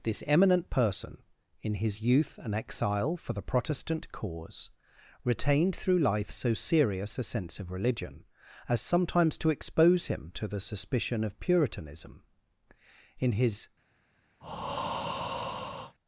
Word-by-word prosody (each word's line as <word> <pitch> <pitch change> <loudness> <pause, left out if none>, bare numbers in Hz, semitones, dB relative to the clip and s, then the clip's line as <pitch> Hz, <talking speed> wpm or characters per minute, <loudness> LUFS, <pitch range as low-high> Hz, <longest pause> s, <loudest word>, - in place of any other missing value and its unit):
This 110 -2 +3
eminent 180 +3 +2
person, 105 -6 +1 0.4
in 105 -1 -5
his 105 0 0
youth 125 +7 0
an 105 -3 -7
exile 110 +6 0
for 135 -8 -8
the 100 - -8
protestant 150 +7 -1
cause, 80 -5 -8 0.5
retained 145 +9 0
through 185 -1 0
life 105 -8 -2
so 120 -3 +4
serious 105 - +4
a - - -2
sense 85 -5 +3
of 95 -3 -11
religion 110 +6 -5 0.4
as 120 -1 +3
sometimes 175 -2 +4
to 160 - 0
expose 170 +3 +4
him 80 - -7
to 105 +5 -4
the 100 -1 -7
suspicion 110 +3 +1
of 105 -1 -8
puritanism. 115 - -2 0.9
In 125 -3 -2
his 110 -1 +2
120 Hz, 125 wpm, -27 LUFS, 105-155 Hz, 0.9 s, so